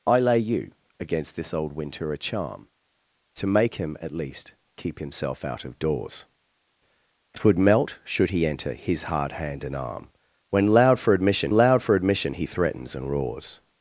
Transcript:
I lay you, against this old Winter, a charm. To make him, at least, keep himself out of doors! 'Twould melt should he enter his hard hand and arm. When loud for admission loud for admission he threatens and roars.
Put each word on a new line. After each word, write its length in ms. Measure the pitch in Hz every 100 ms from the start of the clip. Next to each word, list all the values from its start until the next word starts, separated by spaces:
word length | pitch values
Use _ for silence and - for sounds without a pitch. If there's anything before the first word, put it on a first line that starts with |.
I 140 | - 127
lay 200 | 123 120
you, 320 | 110 101 - _ _ _
against 360 | 82 82 73
this 180 | - 80
old 200 | 80 76
Winter, 380 | 73 76 - 78
a 60 | 76
charm. 500 | - 110 76 50 - _ _ _ _ _ _
To 120 | - 98
make 280 | 104 117
him, 220 | - 80 76
at 100 | 78
least, 420 | 80 69 67 - _ _
keep 240 | - 85 -
himself 460 | 73 - 69 65
out 180 | 71 58
of 160 | - 62
doors! 460 | 78 69 50 - - _ _ _ _ _ _ _ _ _ _
'Twould 240 | - 110 90
melt 420 | 98 110 - -
should 280 | - - 92
he 140 | 90
enter 280 | 80 71 71
his 300 | 62 - 80
hard 300 | - 78 71
hand 300 | - 78 71
and 120 | 69
arm. 340 | 69 62 50 - _ _ _ _
When 180 | 98 101
loud 320 | 110 127 127
for 140 | -
admission 400 | 95 95 98 71
loud 320 | 107 123 127
for 140 | -
admission 400 | 98 92 98 73
he 100 | 67
threatens 500 | 78 - 82 - 64
and 160 | 69 67
roars. 520 | 71 64 65 - - _ _